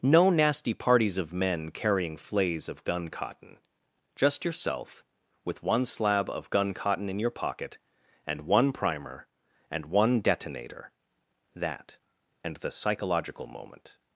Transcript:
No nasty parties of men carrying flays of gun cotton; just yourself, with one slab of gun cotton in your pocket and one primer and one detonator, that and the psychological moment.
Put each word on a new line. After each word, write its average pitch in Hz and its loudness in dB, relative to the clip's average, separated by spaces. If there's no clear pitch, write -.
No 170 8
nasty 151 2
parties 110 4
of 82 -4
men 90 0
carrying 92 0
flays 90 -2
of 73 -10
gun 87 -2
cotton; - -12
just - 2
yourself, 69 -6
with 87 -4
one 113 2
slab 101 0
of - -6
gun 98 0
cotton 101 -2
in 95 -4
your 113 0
pocket - -6
and 73 -6
one 117 4
primer 71 -4
and 80 -6
one 107 4
detonator, 73 -2
that 82 -6
and 80 -4
the - -6
psychological 90 -2
moment. 53 -16